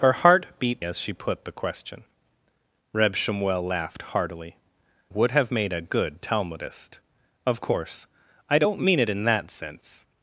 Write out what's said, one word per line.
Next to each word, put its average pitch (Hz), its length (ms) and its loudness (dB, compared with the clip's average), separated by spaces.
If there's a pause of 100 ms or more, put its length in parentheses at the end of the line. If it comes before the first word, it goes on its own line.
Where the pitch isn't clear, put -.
Her 131 120 6
heart 180 340 6 (100)
beat 120 260 -2
as 87 160 -6
she - 120 -6
put - 340 -6
the 107 60 -8
question. - 520 -8 (880)
Reb 107 240 2
Shemuel 98 500 -2
laughed 87 380 -4
heartily. 85 520 -6 (520)
"Would 113 260 2
have 135 180 4
made 107 200 0
a 85 120 -2
good 85 360 -2
Talmudist. 82 800 -4 (460)
Of 120 160 0
course, - 460 -4 (420)
I 147 80 4
don't 202 240 2
mean 180 180 4
it 117 80 4
in 104 180 -2
that 104 260 2
sense." - 560 -14 (160)